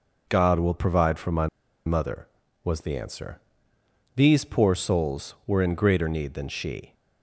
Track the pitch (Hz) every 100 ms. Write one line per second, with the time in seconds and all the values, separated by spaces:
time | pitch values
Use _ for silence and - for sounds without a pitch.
0 | _ _ _ 98 90 87 85 82 95 87
1 | 82 80 - 82 80 _ _ _ 82 82
2 | 71 - - _ _ _ - 80 80 69
3 | 53 - - - _ _ _ _ _ _
4 | _ - 143 147 - - 101 90 - 90
5 | 76 69 - - - 98 90 82 104 92
6 | 80 80 71 73 71 - 78 53 - _
7 | _ _